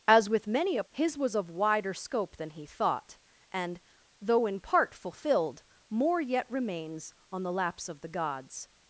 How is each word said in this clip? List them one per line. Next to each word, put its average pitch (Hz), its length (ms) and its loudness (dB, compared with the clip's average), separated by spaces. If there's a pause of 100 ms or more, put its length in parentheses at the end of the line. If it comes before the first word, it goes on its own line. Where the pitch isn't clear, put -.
As 214 220 8
with 214 180 0
many 294 300 0
a 196 120 -2
his 294 280 -2
was 254 180 -2
of 180 160 -2
wider 196 420 0
scope - 440 -6
than 156 140 -8
he 151 140 -12
thought; - 520 -2 (360)
and, 175 260 -6 (400)
though 226 280 2
in 196 120 -4
part - 360 2
fulfilled, 175 680 0 (280)
more 311 300 2
yet 247 300 -2
remains 165 640 -6 (180)
on 190 120 -4
the 180 100 -2
laps 180 340 -4
of 156 140 -12
the 165 80 -12
gods. 151 580 -6 (240)